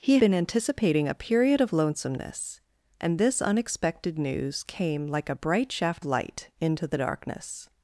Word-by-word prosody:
He 270 0 +6
been 215 -4 +7
anticipating 180 - +2
a - - -2
period 250 +5 +4
of 245 -9 +2
lonesomeness 150 -4 -2 0.4
and 170 0 0
this 245 +5 +3
unexpected 180 -6 -1
news 140 -1 -3
came 150 -6 -3
like 150 0 -3
a - - -1
bright 225 +12 0
shaft 170 -2 -2
light 135 -3 -3
into 160 0 0
the 150 - -2
darkness. - - -6
170 Hz, 155 wpm, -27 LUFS, 150-230 Hz, 0.4 s, been